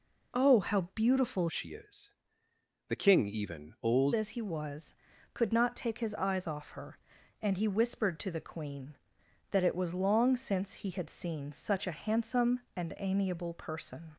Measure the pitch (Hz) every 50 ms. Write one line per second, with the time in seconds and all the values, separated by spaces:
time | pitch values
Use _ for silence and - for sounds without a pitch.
0 | _ _ _ _ _ _ - 254 262 285 262 214 175 - 208 196 175 175 _ -
1 | 220 240 262 269 262 - - 185 175 165 - - - 82 76 73 - - - -
2 | - - _ _ _ _ _ _ _ _ _ _ _ _ _ _ _ _ 117 -
3 | - 196 196 156 107 101 101 110 104 - 85 76 73 78 - _ - 113 120 131
4 | 135 143 180 214 214 - - 240 220 202 165 151 151 147 143 151 - - _ _
5 | _ _ - - - _ _ - 240 190 220 233 240 247 247 - - 233 220 -
6 | 226 214 208 - 185 196 190 185 180 170 151 147 - - - - 143 143 - _
7 | _ _ - - - _ _ _ - 202 190 175 214 214 185 208 233 - - _
8 | 220 190 160 - - 185 156 160 - - - 165 151 143 143 139 131 143 147 _
9 | _ _ _ _ _ _ _ _ _ _ - 196 180 180 - 175 185 165 175 180
10 | 180 196 208 220 240 254 262 247 - - 202 185 202 - - - - 190 - 196
11 | 165 - - - - 170 165 151 139 143 - - - - 202 185 - 180 151 -
12 | - 214 220 233 226 - - 247 240 240 247 247 _ _ _ 185 175 165 - -
13 | 196 190 190 202 196 185 180 170 175 170 165 - - - 160 160 - - - 151
14 | 165 160 151